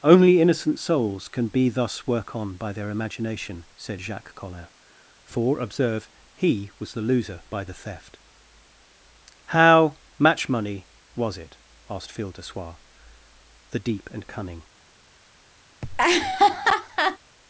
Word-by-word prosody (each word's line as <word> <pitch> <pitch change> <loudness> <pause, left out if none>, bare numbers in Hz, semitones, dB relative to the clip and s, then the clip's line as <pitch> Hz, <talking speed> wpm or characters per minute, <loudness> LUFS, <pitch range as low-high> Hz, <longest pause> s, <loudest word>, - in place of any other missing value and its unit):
"Only 180 +2 +9
innocent 165 -2 +2
souls 110 - -2
can 120 -2 -3
be 130 +3 +2
thus 120 -1 -4
work 120 -4 -3
on 100 -5 -7
by 105 +1 -7
their 105 0 -8
imagination," 110 -4 -7
said 100 -4 -10
Jacques 100 +2 -11
Collin. 90 -3 -14 0.6
"For, 125 +5 -1
observe, 115 -2 -3 0.3
he 100 0 -1
was 105 - -10
the 115 - -7
loser 110 -7 -2
by 100 -2 -7
the 95 - -13
theft." - - -15 1.3
"How 165 -1 +7 0.2
match 155 +1 +4
money 105 -6 -4 0.3
was 110 -6 -4
it?" 80 -1 -18 0.3
asked - - -10
Fil 105 -4 -8
de 95 +2 -17
Soie, 85 -3 -12 0.9
the - - -4
deep 105 -1 -6
and - - -12
cunning. 85 -5 -12
110 Hz, 125 wpm, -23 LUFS, 100-130 Hz, 1.3 s, Only